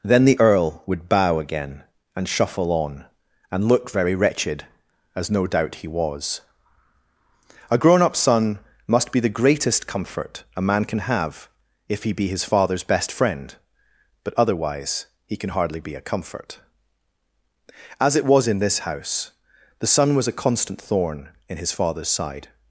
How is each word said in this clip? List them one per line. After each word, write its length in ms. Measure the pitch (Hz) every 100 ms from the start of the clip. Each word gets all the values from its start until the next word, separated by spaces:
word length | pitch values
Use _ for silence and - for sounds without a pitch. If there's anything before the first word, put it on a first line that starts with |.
Then 220 | 101 123
the 140 | 131 131
Earl 420 | 113 98 82 - -
would 220 | 87 87
bow 280 | 101 92 82
again, 460 | 73 78 69 69 - _ _
and 120 | - 92
shuffle 440 | - 110 - 87
on, 340 | 82 76 71 - _ _ _ _
and 160 | 95 107
look 240 | 123 -
very 240 | 101 90
wretched, 500 | 92 98 - 87 73 - _ _ _ _
as 140 | - -
no 160 | 104
doubt 300 | 90 87 78
he 120 | - 80
was. 540 | 82 80 73 - - _ _ _ _ _ _ _ _ _ _ _ - -
A 80 | 120
grown 240 | 160 180
up 140 | 175
son 440 | - - 117 110 101 _ _ -
must 240 | 120 -
be 80 | 127
the 100 | 113
greatest 580 | 101 127 147 127 - -
comfort 560 | 104 85 - - - - -
a 40 |
man 240 | 95 104
can 140 | 104 110
have, 500 | 104 117 78 - - _ _ _ _
if 160 | 104
he 100 | 113
be 140 | 98 95
his 160 | 95
father's 400 | - 104 92 92
best 280 | - 92 -
friend; 420 | - 120 73 67 - _ _ _ _ _ _
but 100 | -
otherwise 720 | - 110 90 78 73 69 - - _ _
he 100 | 104
can 140 | 98
hardly 280 | 90 85 82
be 140 | 80
a 80 | 69
comfort. 600 | - 104 - - - - _ _ _ _ _ _ _ _ _ _ - - - -
As 160 | 139
it 100 | 143
was 220 | 135 139 117
in 100 | 101
this 220 | 101 -
house, 500 | - 73 - - - _ _ _ _ _
the 100 | 113
son 280 | - 143
was 120 | 143 117
a 80 |
constant 460 | - 131 120 - -
thorn 480 | - 101 85 73 69 _ _
in 100 | 82
his 140 | 87
father's 380 | - 87 78 76
side. 380 | - 78 69 - _ _